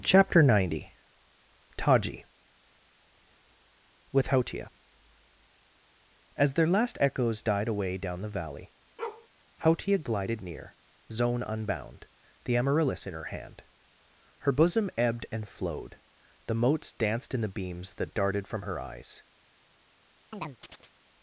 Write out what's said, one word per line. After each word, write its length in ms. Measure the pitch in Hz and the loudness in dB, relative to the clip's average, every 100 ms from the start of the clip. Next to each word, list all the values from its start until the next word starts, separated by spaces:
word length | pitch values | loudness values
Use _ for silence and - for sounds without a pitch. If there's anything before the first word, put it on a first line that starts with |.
CHAPTER 380 | - 190 196 175 | 6 6 8 6
ninety. 520 | 143 104 92 78 - - _ _ _ _ _ _ _ - | 8 6 4 -4 -8 -20 _ _ _ _ _ _ _ -4
Taji 480 | - 123 95 - - _ _ _ _ _ _ _ _ _ _ _ _ _ _ _ _ _ _ | 4 4 2 -10 -18 _ _ _ _ _ _ _ _ _ _ _ _ _ _ _ _ _ _
With 180 | 135 - | 0 2
Hautia 400 | 131 123 62 - _ _ _ _ _ _ _ _ _ _ _ _ _ _ _ _ | 0 0 -8 -12 _ _ _ _ _ _ _ _ _ _ _ _ _ _ _ _
As 180 | - 139 | 0 0
their 120 | 139 | 4
last 320 | 160 190 240 - | 4 4 2 2
echoes 440 | 139 - 120 110 | 0 2 0 0
died 240 | - 101 110 | 0 0 0
away 320 | 104 95 92 | 0 -2 -2
down 240 | 90 90 | -4 -4
the 120 | 104 | -4
valley, 380 | 101 80 71 - _ _ - 427 - - _ _ _ | -4 -6 -8 -14 _ _ -10 -10 -10 -20 _ _ _
Hautia 380 | 160 165 196 196 | 0 2 0 0
glided 400 | 139 107 98 113 | 0 -2 -2 -4
near; 360 | 95 69 - _ _ _ _ | -6 -10 -12 _ _ _ _
zone 320 | 110 120 120 | -2 0 0
unbound, 640 | - 110 107 82 57 64 - _ _ _ | -2 -4 -2 -4 -6 -16 -20 _ _ _
the 100 | - | -2
amaryllis 520 | 120 131 147 147 90 98 | 0 2 2 0 -2 -6
in 40 | |
her 120 | 80 | -8
hand. 380 | 80 71 55 - - _ _ _ _ _ _ _ | -8 -10 -12 -18 -20 _ _ _ _ _ _ _
Her 140 | - | -2
bosom 360 | 131 170 226 208 - | 4 4 4 0 0
ebbed 300 | 120 117 - | 0 0 -6
and 160 | 110 104 | -8 -8
flowed; 480 | - 90 73 58 - _ _ _ _ - | -6 -4 -4 -10 -16 _ _ _ _ -4
the 80 | |
motes 380 | 113 120 151 - | 0 2 0 -4
danced 420 | - 104 113 - | -2 -2 -2 -2
in 60 | 123 | -2
the 80 | 107 | -2
beams 460 | 98 92 87 90 | -4 -6 -8 -10
that 200 | - 87 | -6 -4
darted 320 | - 98 101 98 | 0 0 0 -4
from 160 | 107 | -8
her 160 | 98 82 | -6 -6
eyes. 460 | 65 58 - - _ _ _ _ _ _ _ _ _ _ _ 208 151 123 - - - _ _ _ | -8 -12 -14 -16 _ _ _ _ _ _ _ _ _ _ _ -12 -12 -12 -20 -20 -20 _ _ _